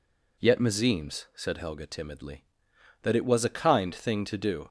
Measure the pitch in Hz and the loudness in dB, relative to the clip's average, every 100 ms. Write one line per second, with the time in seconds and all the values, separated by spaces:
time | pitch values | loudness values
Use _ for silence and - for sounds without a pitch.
0 | _ _ _ _ 107 123 120 101 123 92 | _ _ _ _ 2 4 2 2 2 0
1 | 73 - - - - 82 82 76 76 - | -4 -12 -16 -10 -8 -6 -8 -10 -10 -10
2 | 76 71 69 73 _ _ _ _ - _ | -10 -10 -14 -14 _ _ _ _ -20 _
3 | - 113 123 120 113 - 165 131 92 - | 0 0 4 2 2 0 4 4 2 -4
4 | - 104 101 101 104 82 71 | -4 -2 -4 -2 -2 -2 -6